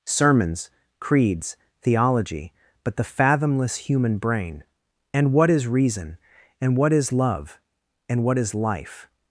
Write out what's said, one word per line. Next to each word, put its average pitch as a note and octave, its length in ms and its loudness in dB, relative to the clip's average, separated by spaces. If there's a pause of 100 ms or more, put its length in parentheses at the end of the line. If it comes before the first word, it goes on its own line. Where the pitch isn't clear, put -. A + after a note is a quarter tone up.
Sermons, A#2 640 2 (300)
creeds, A2 580 0 (240)
theology A2+ 720 0 (300)
but - 140 -4
the A#2+ 60 -4
fathomless C3+ 760 0
human B2 400 0
brain, F#2+ 460 -4 (500)
And C#3 200 2
what D#3+ 160 4
is D3 180 2
reason? A2 500 -2 (420)
and C3 180 0
what D3+ 160 2
is D3 180 0
love? A#2 480 -2 (500)
and A#2+ 140 0
what B2+ 140 0
is A2+ 180 -2
life? G#2+ 520 -6 (240)